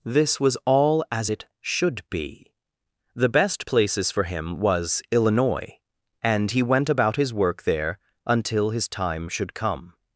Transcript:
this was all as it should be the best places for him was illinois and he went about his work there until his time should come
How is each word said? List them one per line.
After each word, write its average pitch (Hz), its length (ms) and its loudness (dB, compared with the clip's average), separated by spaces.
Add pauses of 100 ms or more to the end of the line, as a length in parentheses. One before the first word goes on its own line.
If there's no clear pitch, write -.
this 147 360 2
was 135 260 2
all 147 460 4
as 113 180 -4
it 107 180 -4 (140)
should - 500 -2
be 78 360 -8 (680)
the 123 140 0
best 160 400 0
places 104 460 0
for 98 140 0
him 85 340 -6
was 87 420 0 (100)
illinois 113 680 2 (420)
and 104 300 0
he 127 100 0
went 131 280 2
about 120 260 2
his 139 180 -2
work 95 300 0
there 80 360 -2 (260)
until 110 440 0
his 110 180 -4
time 85 420 -4
should - 240 -6
come 87 400 -6 (220)